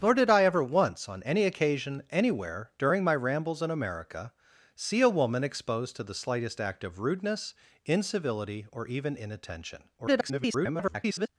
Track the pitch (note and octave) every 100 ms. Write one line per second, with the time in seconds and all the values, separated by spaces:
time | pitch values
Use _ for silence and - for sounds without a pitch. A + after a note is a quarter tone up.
0 | G3+ B3+ A#3 G#3 F#3+ F3 B2+ E3+ D3 -
1 | - F#2+ G#2+ F#3+ F#3+ - D3+ C#3+ C#3 C#3
2 | - E3+ A#3+ B2 E2+ F2 A2+ - C#3 F#3+
3 | F3+ D3+ B2 D3 D#3+ D#3 E3 D#3+ G#2 E2+
4 | D#2+ D#2+ A2 _ _ _ _ - - A3
5 | B3+ F3+ B2 B2 C#3 - - A2+ B2 -
6 | G#2 - - A#2+ A#2 - G2+ F#2 G2 E2+
7 | A#2+ F#3+ G3+ G#3+ - - - _ - F3
8 | F#3+ G#3 C#3+ G#2+ G#2 G#2 G#2 A#2 A#2 B2+
9 | C#3+ C#3+ G#2+ G#2 - E2 - - _ _
10 | A#2 C4+ - C3+ B2+ C3 D#3+ D#3+ F3+ -
11 | A3 F#3 G#3+